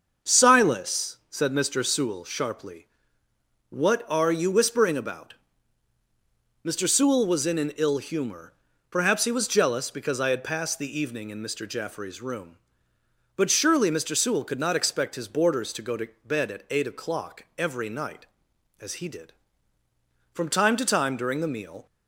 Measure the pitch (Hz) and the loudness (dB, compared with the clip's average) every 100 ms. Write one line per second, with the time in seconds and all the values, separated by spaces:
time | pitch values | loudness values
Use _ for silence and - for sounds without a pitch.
0 | _ _ - - 247 254 196 104 90 - | _ _ 2 8 10 8 6 2 -2 -6
1 | - - _ - 143 139 135 131 120 - | -6 -12 _ -2 0 2 0 -2 0 0
2 | 123 95 85 - 127 - 98 82 _ _ | -2 -4 -10 -6 -4 -6 -12 -18 _ _
3 | _ _ _ _ _ _ _ 123 170 233 | _ _ _ _ _ _ _ 0 2 2
4 | - 160 160 165 180 190 233 240 208 143 | 0 0 2 2 2 2 2 4 2 2
5 | 110 82 - - _ _ _ _ _ _ | -4 -10 -16 -20 _ _ _ _ _ _
6 | _ _ _ _ _ _ 165 160 190 - | _ _ _ _ _ _ -6 -2 0 4
7 | 277 262 202 170 156 165 147 143 151 143 | 4 4 4 2 0 -2 -2 0 0 0
8 | - 165 123 87 82 _ _ _ _ 180 | -2 -6 -4 -8 -18 _ _ _ _ 0
9 | 180 214 233 240 220 202 156 120 139 143 | 0 2 0 0 2 4 4 0 -6 -6
10 | 151 127 131 127 - 160 160 - 139 147 | -4 0 0 0 -2 -6 -4 -6 -6 -4
11 | 139 117 107 104 110 - 107 117 104 - | -6 -6 -10 -8 -8 -8 -6 -6 -6 -8
12 | 98 90 127 117 87 82 _ _ _ _ | -12 -10 -8 -8 -10 -20 _ _ _ _
13 | _ _ _ - 190 - 302 320 196 156 | _ _ _ -2 2 4 4 4 4 2
14 | - 151 254 185 123 131 160 165 - - | -2 -2 0 0 -2 -4 0 0 0 0
15 | 135 - 113 147 170 135 107 - 117 113 | -4 -6 -6 2 2 2 -4 -8 -6 -6
16 | 113 _ 113 151 120 98 - 143 135 - | -6 _ -4 -2 -2 -6 -4 -2 -2 -6
17 | - 160 87 - - - 170 127 110 120 | -6 -6 -6 -16 -18 -6 -4 -4 -6 -6
18 | 131 80 - _ _ _ _ _ 104 - | -8 -10 -20 _ _ _ _ _ -14 -10
19 | 175 98 80 _ _ _ _ _ _ _ | -10 -12 -18 _ _ _ _ _ _ _
20 | _ _ _ - 165 185 208 233 262 190 | _ _ _ -8 -2 2 4 2 0 2
21 | 135 127 123 139 160 117 90 95 - _ | 0 -2 -4 -2 -4 -6 -10 -16 -18 _